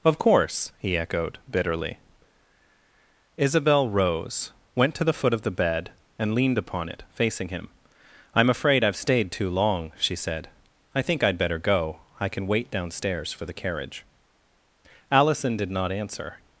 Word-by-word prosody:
"Of 160 -1 +5
course," - - +4
he 90 -2 0
echoed, 85 0 -3
bitterly. 80 -1 -2 1.4
Isabel 145 -1 +4
rose, 95 -6 0 0.2
went 130 +5 +3
to 165 - 0
the 160 -1 +3
foot 125 -5 +1
of 110 -2 -1
the - - -1
bed, 85 -2 -1 0.3
and 110 0 -1
leaned 130 0 +3
upon 95 -6 -3
it, - - -12
facing 110 -5 -1
him. - - -8 0.6
"I'm 115 +2 +6
afraid 130 +1 +4
I've 105 -3 +3
stayed 120 -8 +1
too 95 +1 -2
long," 90 -3 0
she - - +1
said. 80 -1 -5 0.5
"I 135 - +3
think 160 +3 -1
I'd 95 - +4
better 85 -1 0
go. 80 -4 0 0.2
I - - -1
can 95 - -6
wait 110 +4 0
downstairs 90 -4 -3
for - - -9
the - - -10
carriage." - - -6 1.1
Allison 135 -3 +4
did 100 -3 -3
not 95 -1 -1
answer. 100 +1 -6
105 Hz, 160 wpm, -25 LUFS, 90-130 Hz, 1.4 s, I'm